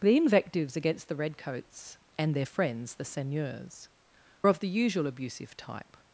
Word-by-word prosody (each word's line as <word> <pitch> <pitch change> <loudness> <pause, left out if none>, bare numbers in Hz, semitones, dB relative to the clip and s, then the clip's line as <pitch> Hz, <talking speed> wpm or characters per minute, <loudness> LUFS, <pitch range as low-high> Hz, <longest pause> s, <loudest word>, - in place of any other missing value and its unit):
The 210 +6 +8
invectives 185 - +4
against 160 0 -1
the 170 - -3
redcoats 150 -4 -7 0.2
and 155 -1 +1
their 140 -1 +1
friends 120 -10 -2
the - - -8
seigneurs 140 - -6 0.6
of 200 -1 +7
the 200 - -3
usual 195 -6 +2
abusive 130 -2 -8
type. - - -13
155 Hz, 145 wpm, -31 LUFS, 140-190 Hz, 0.6 s, The